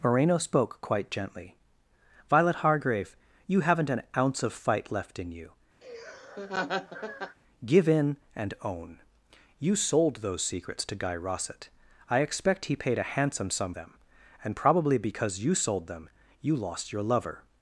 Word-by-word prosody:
Moreno 135 +9 +5
spoke 165 +1 +1
quite - - -2
gently. - - -8 0.7
"Violet 165 +3 +5
Hargrave, 130 - +1 0.3
you 195 +1 +3
haven't 170 -4 +3
an 125 -4 -1 0.2
ounce 130 +1 +2
of 115 -4 -1
fight - - -1
left - - -6
in 90 -2 -8
you. 85 +1 -15 2.1
Give 180 -1 +6
in 145 -2 +4 0.2
and 105 -3 -5
own 85 -4 -8 0.6
you 195 +8 +2
sold 160 - +3
those 95 -7 -3
secrets - - -3
to - - -8
Guy 95 -3 -4
Rossett. 95 +1 -6 0.4
I - - +4
expect 190 +6 +1
he 145 - -1
paid 120 -5 -1
a - - -3
handsome 140 -9 0
sum 95 -2 -2
them 90 - -14 0.5
and 105 -1 -5
probably 145 -7 +5
because 105 -3 -3
you 165 - +1
sold 95 - 0
them, 80 -2 -12 0.3
you 155 +4 +1
lost - - -6
your 105 -1 -4
lover." 115 0 -1
125 Hz, 150 wpm, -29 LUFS, 100-155 Hz, 2.1 s, Give